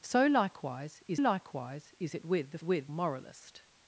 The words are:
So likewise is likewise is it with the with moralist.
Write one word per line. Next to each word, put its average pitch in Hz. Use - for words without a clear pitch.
So 254
likewise 156
is 180
likewise 147
is 160
it -
with 160
the 165
with 165
moralist. 147